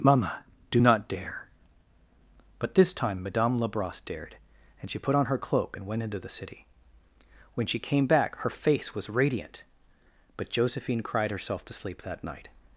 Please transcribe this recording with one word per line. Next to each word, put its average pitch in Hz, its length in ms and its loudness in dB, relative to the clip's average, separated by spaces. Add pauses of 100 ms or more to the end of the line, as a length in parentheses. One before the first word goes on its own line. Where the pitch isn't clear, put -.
"Mamma, 131 420 4 (260)
do 120 100 4
not 117 280 6
dare!" - 420 -8 (1080)
But - 160 -4
this 185 200 6
time 98 280 -2
Madame 113 360 2
Labrosse 104 420 -2
dared, 80 360 -10 (440)
and - 100 -10
she - 80 -6
put 139 160 0
on 143 120 4
her 135 100 0
cloak - 400 -2
and 98 140 -10
went 113 160 -2
into 104 160 -4
the 92 100 -12
city. - 380 -10 (880)
When 117 100 0
she 117 140 -2
came 139 260 2
back 135 300 2
her - 140 -2
face - 440 0
was 98 160 -4
radiant, 120 540 -2 (720)
but - 140 -6
Josephine 120 520 0
cried 107 300 -2
herself 95 340 -4
to - 80 -6
sleep - 300 -6
that 87 180 -8
night. - 260 -10 (300)